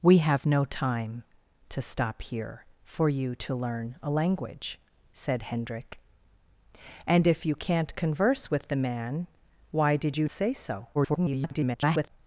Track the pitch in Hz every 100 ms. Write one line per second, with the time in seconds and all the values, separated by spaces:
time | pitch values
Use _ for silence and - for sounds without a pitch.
0 | 170 185 156 139 147 143 139 - 131 117
1 | 110 120 - _ _ _ - - - -
2 | 117 - - 113 110 113 - _ - -
3 | 156 139 127 123 - 127 123 117 117 123
4 | 143 151 170 190 127 - - - _ _
5 | _ - - 127 - 117 117 113 - -
6 | _ _ _ _ _ _ _ - - -
7 | - 175 170 165 160 147 - 170 156 -
8 | 165 151 208 269 - 147 - 139 131 120
9 | 117 151 175 _ _ _ _ 156 147 147
10 | 151 143 151 - 208 269 - 101 113 147
11 | 139 156 175 135 151 - 131 123 147 160
12 | - -